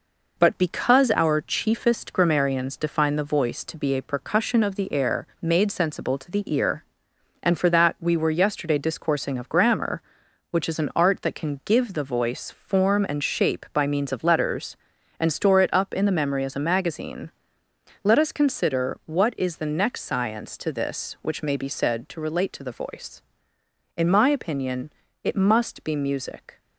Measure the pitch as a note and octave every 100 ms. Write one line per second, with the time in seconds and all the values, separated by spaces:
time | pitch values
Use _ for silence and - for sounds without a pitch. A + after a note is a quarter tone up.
0 | _ _ _ _ F3 - F3+ - - C4
1 | B3+ - D#3+ D3+ - - - A3+ A#3 A#3
2 | - - E3+ D3+ C#3 C3 C3 - D3+ -
3 | D3 D3 C#3+ D3+ B2 - - D3+ C#3+ C3
4 | - C#3+ - G#3+ - A3+ G3+ F#3+ F#3+ C#3+
5 | B2+ G#2+ - _ E3 E3+ G#3 - D#3+ -
6 | - C#3 - G3+ - C#3+ G2 D#3+ _ _
7 | _ _ _ _ F3+ E3+ F3 E3 E3+ -
8 | E3+ E3 D#3+ D#3+ G3+ - D#3+ D3 D#3 -
9 | - D3 - B2+ B2 E3+ A3+ G3+ - -
10 | _ _ _ _ _ E3+ E3 D#3+ D3+ -
11 | F3+ G3 E3 - D3+ C#3 - A3+ A#3+ E3
12 | C#3 B2 A#2+ A#2+ - - _ F#3+ F#3+ G#3
13 | G3+ D3 - - F3 - - D3+ C#3+ C#3+
14 | C#3 B2 D#3+ D#3+ F#2 A2+ - - _ _
15 | _ _ E3+ - G3+ F#3+ F#3+ F3+ G3 -
16 | G3+ F3 C#3+ C#3 C3+ C#3+ D3+ F#3 F3 -
17 | D2+ B1+ D#3+ _ _ _ _ _ _ _
18 | G3+ A#3+ D#4 - C#4+ - E3 C3 B2+ -
19 | - D#3+ A3 - F3+ - D3+ D#3 A3 -
20 | - B2+ B2 G#2+ - - E3 C3 G2+ -
21 | - - - - D3+ C#3 C#3 - C3 A#2
22 | C3+ - D#3 E3 G3 - C3 - - -
23 | - - _ _ _ _ _ _ _ -
24 | E3+ G3 C4 C#4+ - C#3 C3 B2+ C#3+ _
25 | _ _ G3 - F#3+ A3+ A#3 - - D3+
26 | C#3 C#3 - - - _ _